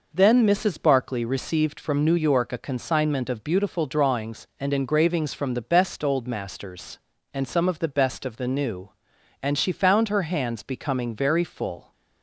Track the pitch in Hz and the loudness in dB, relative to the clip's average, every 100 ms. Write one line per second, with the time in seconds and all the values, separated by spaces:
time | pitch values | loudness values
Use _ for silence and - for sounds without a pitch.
0 | _ 165 196 247 220 196 214 - 160 131 | _ 4 6 6 4 2 0 0 4 4
1 | - 123 117 131 - 156 151 - - 147 | 2 -4 -2 -2 -2 0 0 -2 -2 2
2 | 151 170 151 131 120 123 - 127 - 156 | 2 2 2 2 0 -6 -6 -8 0 0
3 | 151 143 123 117 - 180 196 - 147 151 | 2 0 -2 -4 -2 -2 0 -2 -2 0
4 | 139 120 110 110 - _ 139 139 131 151 | 2 0 -4 -10 -18 _ -2 -2 0 2
5 | 165 165 151 - 135 120 - 170 185 - | 2 2 -4 -4 -4 -4 2 2 2 -2
6 | 143 135 120 110 98 - 98 90 - - | -2 -2 -2 -6 -6 -10 -10 -10 -16 -20
7 | _ _ _ 135 135 175 180 170 160 139 | _ _ _ -6 -2 0 0 -2 -2 0
8 | 131 - 127 113 127 135 135 92 98 _ | 0 -2 -10 -6 -4 -2 -2 -4 -10 _
9 | _ _ _ _ 139 143 - 175 185 208 | _ _ _ _ -4 -2 -2 0 2 4
10 | 220 202 156 165 123 117 - 131 - 131 | 2 -2 -2 -2 -2 -4 -8 -6 -4 -2
11 | 120 110 139 165 170 - 107 85 _ _ | -4 -2 0 0 -2 -4 -6 -6 _ _
12 | _ _ | _ _